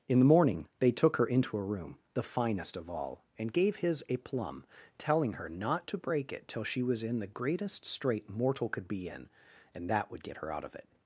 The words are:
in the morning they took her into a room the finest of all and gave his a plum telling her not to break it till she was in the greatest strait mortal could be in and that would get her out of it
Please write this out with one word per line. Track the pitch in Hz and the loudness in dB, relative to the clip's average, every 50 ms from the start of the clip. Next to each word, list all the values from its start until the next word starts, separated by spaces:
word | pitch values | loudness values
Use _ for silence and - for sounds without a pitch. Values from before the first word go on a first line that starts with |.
| _ | _
in | - 131 127 | 4 6 8
the | 127 | 8
morning | 139 156 175 170 131 85 82 - - _ _ | 10 8 8 8 4 2 -2 -6 -10 _ _
they | 127 123 | 2 2
took | 120 - - 160 - | 4 6 4 4 4
her | - 120 | 4 2
into | 107 123 127 127 - - | 4 4 2 2 2 -2
a | 104 98 | -4 -2
room | 98 104 95 82 87 - - _ _ _ | -2 -4 -4 -6 -10 -12 -16 _ _ _
the | 127 117 | -6 -6
finest | - - 127 120 117 107 92 85 - - | -2 -2 -2 0 0 0 -2 -2 -4 -6
of | 92 80 85 | -6 -8 -6
all | 87 78 71 65 65 - _ _ _ | -6 -6 -6 -6 -8 -12 _ _ _
and | - 113 110 - | -6 -6 -2 0
gave | 170 185 208 202 | 2 2 2 0
his | - - 175 165 143 - - | 0 -2 -2 -2 -2 -2 -4
a | 127 | -4
plum | 123 _ - - 123 104 78 69 67 - _ - - - - _ | -4 _ -6 -6 -4 -4 -6 -8 -10 -16 _ -20 -20 -20 -20 _
telling | - - 151 151 165 151 113 95 | -8 0 2 2 2 2 0 -2
her | - 90 | -4 -8
not | 82 80 90 104 117 151 175 - | -8 -6 -4 -2 0 0 -2 -2
to | - - | -6 -8
break | 185 - 175 165 147 135 135 - | -6 -4 -2 -2 -2 -2 -4 -10
it | - - | -10 -10
till | - - 120 107 | -8 -6 -6 -4
she | - - 127 123 | -4 -2 -2 0
was | 123 123 110 113 | 0 0 0 -2
in | 113 120 117 | -2 -2 -2
the | 101 | -4
greatest | 98 104 - 123 135 170 180 208 196 - - - | -6 -8 -6 -2 -2 -2 -2 -2 -4 -4 -4 0
strait | - - - - 131 113 104 - - | 0 -2 0 2 0 0 0 -4 -8
mortal | 101 110 123 131 135 - 131 | -4 0 2 2 2 0 -2
could | 107 - 117 92 | -2 -2 -6 -4
be | 92 104 95 90 | -4 -4 -4 -4
in | 85 69 65 64 - _ _ _ - - - - _ _ | -8 -8 -12 -14 -16 _ _ _ -20 -20 -20 -20 _ _
and | 90 87 90 | -8 -2 0
that | 107 104 101 - | 0 0 0 -2
would | 92 - - | -8 -10 -10
get | - - | -10 -10
her | - - 80 | -8 -6 -4
out | 78 73 - | -4 -6 -6
of | - - | -8 -12
it | - - _ _ _ _ | -14 -16 _ _ _ _